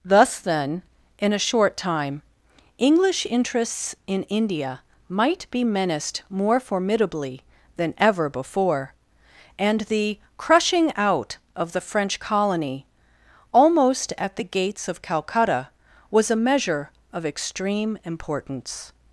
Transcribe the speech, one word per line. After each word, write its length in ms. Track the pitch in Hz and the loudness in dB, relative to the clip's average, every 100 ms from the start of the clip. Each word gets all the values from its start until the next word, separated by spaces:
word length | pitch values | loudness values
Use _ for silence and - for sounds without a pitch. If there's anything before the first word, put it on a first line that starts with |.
Thus, 360 | 180 196 254 - | 6 6 6 2
then, 420 | 185 156 139 170 _ _ _ _ | -4 -2 -2 -6 _ _ _ _
in 120 | 208 | -2
a 140 | 208 | 0
short 320 | - 240 196 - | 0 2 2 0
time 460 | 190 160 143 143 _ _ _ _ _ - | -4 -2 -4 -8 _ _ _ _ _ 0
English 480 | 254 320 381 359 - | 4 6 4 0 -2
interests 680 | 240 247 240 233 - - - - | -2 0 -2 -4 -6 -10 -12 -6
in 160 | 190 | -4
India 580 | - 208 220 160 135 127 _ _ _ | -2 -2 -2 -2 -6 -8 _ _ _
might 380 | 185 254 370 - | -2 0 -2 -6
be 120 | 247 | -2
menaced 600 | 240 196 185 151 - - _ | 0 0 -2 -2 -6 -10 _
more 320 | 190 202 247 | -4 0 0
formidably 880 | - 190 185 220 196 160 139 131 _ _ _ | 0 -4 -2 0 0 -2 -8 -10 _ _ _
than 180 | - 165 - | -6 -4 2
ever 280 | 214 185 151 | 0 2 -4
before, 680 | 127 131 196 185 143 135 _ _ _ _ - - - | -4 -6 -2 0 0 -4 _ _ _ _ -20 -20 -4
and 220 | 202 214 | -2 0
the 380 | 214 214 208 208 _ - | -2 -2 -2 -6 _ -16
crushing 540 | - 330 - 359 320 | 4 4 6 2 2
out 420 | - 208 160 104 - _ | 2 0 0 -2 -14 _
of 180 | - 170 | -8 -4
the 80 | 180 | -4
French 380 | - 214 196 - | -2 -2 -2 -4
colony, 680 | - 208 208 175 143 135 - _ _ _ _ - _ | -2 0 2 0 -4 -8 -12 _ _ _ _ -20 _
almost 600 | 233 302 339 262 262 - - | 6 6 6 4 2 -6 -6
at 200 | 190 - | -6 -6
the 80 | |
gates 420 | 175 190 185 - - | -4 -2 -2 -4 -8
of 140 | 170 | -8
Calcutta, 680 | - 160 - 233 220 131 135 _ _ _ _ | -4 -4 0 0 2 0 -4 _ _ _ _
was 200 | 214 220 | 2 2
a 140 | 220 | 0
measure 460 | 240 277 196 147 143 _ _ | 2 2 0 -4 -4 _ _
of 140 | 180 | -6
extreme 760 | 160 - - - 196 208 214 214 | -6 -6 -10 -6 -4 -2 -4 -6
importance. 880 | 170 165 - 143 - 135 - - - _ _ | -8 -8 -6 -6 -6 -10 -8 -14 -14 _ _